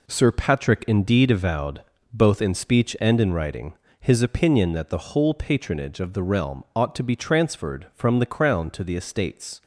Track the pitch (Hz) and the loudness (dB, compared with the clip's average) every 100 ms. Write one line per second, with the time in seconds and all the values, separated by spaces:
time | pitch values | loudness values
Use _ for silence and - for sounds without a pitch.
0 | _ - 123 - - 139 - 110 - 107 | _ 2 2 4 0 0 2 0 2 0
1 | 95 120 131 107 90 78 71 69 _ _ | 4 4 4 2 0 -2 -6 -8 _ _
2 | _ 113 107 101 110 120 - 120 117 - | _ 4 4 4 0 -2 2 2 2 -2
3 | 110 117 101 85 76 62 69 - _ _ | 0 2 2 0 -4 -6 -12 -16 _ _
4 | - 120 120 - 170 135 87 80 78 85 | 2 2 2 0 2 4 2 0 -4 -8
5 | - 147 151 151 - 139 - 78 71 - | -4 0 0 -2 -4 -4 -2 -6 -6 -8
6 | 90 101 90 101 71 67 - 113 120 - | -6 -4 -2 -2 -2 -8 -8 -4 -2 -2
7 | 123 120 - 160 165 - 78 67 - _ | -4 -4 0 0 0 -4 -8 -8 -12 _
8 | 120 123 120 - 151 95 80 - 90 87 | 0 2 0 0 0 0 -4 -8 -6 -6
9 | - - 90 - - - | -6 -6 -6 -6 -18 -18